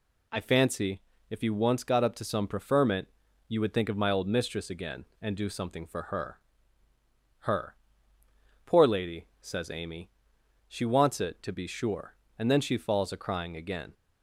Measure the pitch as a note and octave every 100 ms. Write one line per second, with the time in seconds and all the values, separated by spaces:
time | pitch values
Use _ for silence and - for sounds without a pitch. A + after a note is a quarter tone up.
0 | _ _ _ C3+ - B2+ C3 - G2 F#2+
1 | _ _ _ - A2+ G#2 A#2 B2 - B2
2 | A#2+ - A2+ A2 G2+ G2+ - C#3 C3 F#2+
3 | - _ _ _ _ A2 G#2+ A#2 G#2 G2+
4 | G2+ G2 F#2+ A#2+ A#2+ G#2+ - F2 E2+ C2
5 | - _ A2 G2 G2+ - F2+ E2+ E2 F2
6 | - F#2+ - - _ _ _ _ _ _
7 | _ _ _ _ - G2 - _ _ _
8 | _ _ _ _ _ _ - F3 C#3+ G2
9 | F2+ E2 - _ - F#2 E2 E2 E2+ E2
10 | F2 _ _ _ _ _ _ - A#2+ C3
11 | C#3+ - F2 - - F#2 F2+ - A#2+ F2
12 | - _ _ - A2+ C#3+ C#3 A#2+ - G2+
13 | F#2+ F#2+ - F#2 E2+ E2 E2+ F2+ - -
14 | _ _